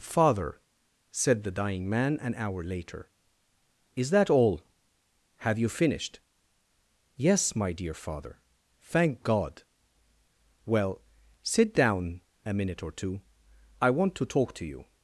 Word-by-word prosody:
"Father," 150 - +3 0.5
said 115 -5 +3
the 100 - -5
dying 95 -1 -4
man 130 +8 +1
an 120 -4 -3
hour 100 -7 -5
later, 90 0 -9 0.8
"is 125 +1 -1
that 200 +1 +5
all? 115 - +5 0.8
Have 110 -1 +1
you 115 0 +2
finished?" 150 +3 0 1.0
"Yes, 190 +7 +4
my 100 -5 -1
dear 85 -2 -7
father 75 -2 -11 0.4
thank 165 -7 +1
God!"... 105 - -1 1.0
"Well; 105 - 0 0.4
sit 225 -1 +3
down 90 - +2 0.2
a 105 - -5
minute 95 -3 -3
or 80 - -8
two. 95 +2 -7 0.6
I 125 - +6
want 185 +8 +2
to 130 - -2
talk 130 -4 0
to 85 - -9
you." 70 -3 -12
110 Hz, 130 wpm, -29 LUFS, 95-135 Hz, 1.0 s, I